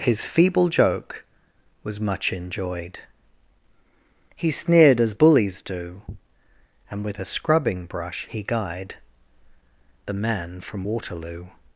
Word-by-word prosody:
His 120 -5 +1
feeble 180 +1 +3
joke - - 0 0.6
was 105 0 -6
much 100 -3 -1
enjoyed; 90 -1 -7 1.3
He 165 - -1
sneered 155 -4 +6
as 115 -2 +2
bullies 105 - +4
do, 90 +1 -9 0.9
And 100 0 -7
with 105 0 -7
a - - -5
scrubbing 150 - +2
brush 85 0 -7
he 110 -2 -7
guyed 95 -4 -5 1.1
The - - -6
Man 100 -4 -4
from 95 0 -9
Waterloo. 90 -5 -7
100 Hz, 110 wpm, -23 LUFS, 90-120 Hz, 1.3 s, sneered